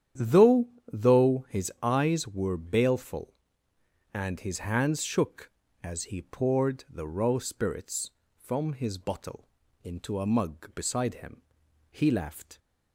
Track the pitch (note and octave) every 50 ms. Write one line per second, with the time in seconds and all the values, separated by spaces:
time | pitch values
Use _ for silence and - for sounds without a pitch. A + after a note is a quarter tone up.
0 | _ _ _ C3 B2 A2 C3 F#3 A3 A#3+ B3+ B3 A#3+ - - - _ - - G#2+
1 | G#2 B2 B2+ B2+ B2+ C3 C3 C3 C3 _ - G2+ F2+ - - _ - A#2+ B2 C3+
2 | C#3+ D#3+ E3 D#3+ - G#2+ F#2+ F#2+ F#2+ F#2+ F#2 E2+ E2 E2+ F2+ A2+ B2 B2+ B2+ B2+
3 | - - - D2+ - - _ _ _ _ _ _ _ _ _ _ _ _ _ _
4 | _ _ - G2+ G2 F#2+ F2+ E2 - G2 F2 - - G2 A2 A#2+ C3+ D3 D#3 D3
5 | - - - - D#3 - _ - - _ _ _ _ _ _ _ - F2 F2 F2
6 | - - G2 F2+ D#2+ _ - - C3 B2+ C3 C3 C3+ C3+ C3+ C3 - - - E2+
7 | D#2 D#2 D#2+ F#2+ A2 A#2+ B2+ B2+ - - - _ A2 F#2+ - - - - - -
8 | - - _ _ _ _ _ _ - - B2 C#3 D#3 D#3 C#3+ B2+ C3+ A2 G2 F#2
9 | - G2+ F#2+ - - - - - _ _ _ _ _ _ _ _ - F2+ F2 F2
10 | - - G#2 F#2+ F#2+ G#2 A2+ A#2 G2 D#2+ D2+ - - - - - - - - B2
11 | B2+ A#2 - - - - - - _ _ _ _ _ _ _ _ _ _ - -
12 | D3+ D3+ B2 G2 D#2+ E2 - - - _ - _ _ _ _ _ _ _